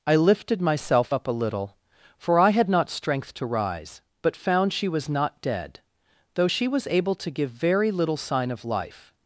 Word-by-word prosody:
I 155 - +6
lifted 200 +5 +4
myself 145 -6 +2
up 135 -1 -2
a 125 - 0
little, 100 -4 -4 0.4
for 170 0 +2
I 190 +4 +8
had 230 -1 +3
not 175 -3 +2
strength 140 -3 -3
to 130 - -6
rise, 95 -9 -4 0.2
but - - +1
found 185 +1 +1
she 195 0 -1
was 155 -4 -3
not 145 0 -2
dead, - - -5 0.5
though 180 0 +3
she 245 +8 +1
was 275 0 -1
able 185 +2 +1
to 170 - -7
give 145 -4 -3
very 185 - +2
little 165 -5 -1
sign 130 -3 -2
of 120 -2 -8
life. 115 -2 -6
155 Hz, 195 wpm, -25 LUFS, 125-185 Hz, 0.5 s, I